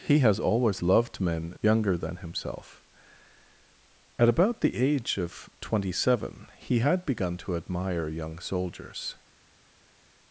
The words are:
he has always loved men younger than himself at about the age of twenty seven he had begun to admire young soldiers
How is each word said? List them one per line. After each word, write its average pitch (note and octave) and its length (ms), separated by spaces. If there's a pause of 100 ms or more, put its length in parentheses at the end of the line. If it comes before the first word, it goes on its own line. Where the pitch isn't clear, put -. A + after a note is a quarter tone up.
he D3 140
has A2+ 200
always G#2 420
loved G2+ 400
men E2 400
younger G#2+ 360
than E2+ 200
himself - 680 (1300)
at A#2+ 120
about F3+ 320
the - 140
age B2+ 440
of - 300 (120)
twenty G2 460
seven - 400 (100)
he B2 220
had D#3 260
begun F2+ 320
to - 180
admire F2 540
young D#2+ 300
soldiers - 760 (1120)